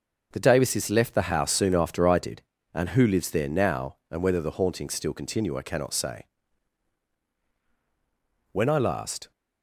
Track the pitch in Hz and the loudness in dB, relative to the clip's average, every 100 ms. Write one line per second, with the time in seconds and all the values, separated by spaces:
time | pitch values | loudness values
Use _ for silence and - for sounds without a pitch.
0 | _ _ _ 98 127 127 131 107 - 104 | _ _ _ 0 4 6 4 0 0 0
1 | 117 - 90 80 73 - 98 90 82 - | 2 0 0 0 0 2 2 2 2 2
2 | 87 87 - 55 _ _ _ - 87 131 | 4 4 0 -14 _ _ _ -6 0 4
3 | 117 95 - 85 71 82 98 65 67 _ | 4 2 0 -4 -2 0 0 0 -6 _
4 | _ 82 92 90 78 - 92 80 71 - | _ -2 0 0 -4 -2 -2 -2 -10 -6
5 | 80 - 71 110 101 67 - 82 71 - | -6 -6 -6 -4 -4 -6 -6 -8 -6 -6
6 | 67 57 - _ _ _ _ _ _ _ | -6 -10 -18 _ _ _ _ _ _ _
7 | _ _ _ _ _ _ _ _ _ _ | _ _ _ _ _ _ _ _ _ _
8 | _ _ _ _ _ 90 120 151 107 60 | _ _ _ _ _ 0 2 2 0 -2
9 | 53 - - _ _ _ | -8 -12 -14 _ _ _